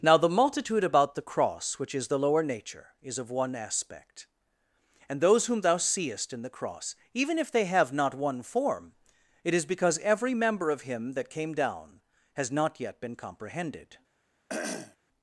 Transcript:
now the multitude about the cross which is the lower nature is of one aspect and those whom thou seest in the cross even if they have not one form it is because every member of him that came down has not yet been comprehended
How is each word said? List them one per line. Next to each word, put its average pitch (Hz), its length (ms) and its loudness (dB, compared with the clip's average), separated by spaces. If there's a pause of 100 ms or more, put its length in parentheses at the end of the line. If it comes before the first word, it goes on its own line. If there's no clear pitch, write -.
now 160 140 8
the 165 120 4
multitude 220 540 2
about 143 300 4
the 151 80 -6
cross 104 560 -2
which 135 160 -6
is 131 140 -4
the 143 120 0
lower 147 240 4
nature 120 460 -8 (140)
is 123 160 -8
of 120 120 -8
one 127 240 -2
aspect - 760 -8 (840)
and 139 100 -4
those 214 280 6
whom 240 120 0
thou 180 160 4
seest 165 560 -4
in 120 100 -10
the 123 60 -10
cross 90 480 -10 (180)
even 285 240 -2
if 311 140 -4
they 220 140 2
have 170 260 4
not 139 220 0
one 135 280 -4
form 117 520 -2 (500)
it 170 100 0
is 165 120 2
because 175 320 2
every 214 360 0
member 220 360 0
of 143 120 -2
him 127 320 -6
that 127 160 -4
came 156 240 -6
down 90 460 -4 (340)
has 131 160 -4
not 151 300 -2
yet 107 220 -8
been 120 140 -8
comprehended 107 840 -10 (1200)